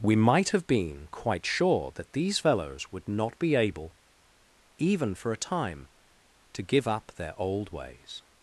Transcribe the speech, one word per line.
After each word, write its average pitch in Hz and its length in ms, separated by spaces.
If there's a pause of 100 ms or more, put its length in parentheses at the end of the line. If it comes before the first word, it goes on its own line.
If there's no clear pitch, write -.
We 107 140
might 120 340
have 185 160
been 80 460
quite 98 340
sure 113 480
that - 200
these 185 260
fellows 80 560
would 92 160
not 110 280
be 156 200
able, 87 380 (840)
even 156 340
for 113 200
a 110 40
time, 92 520 (640)
to 107 100
give 135 240
up 110 300
their 80 200
old 95 360
ways. 65 500 (200)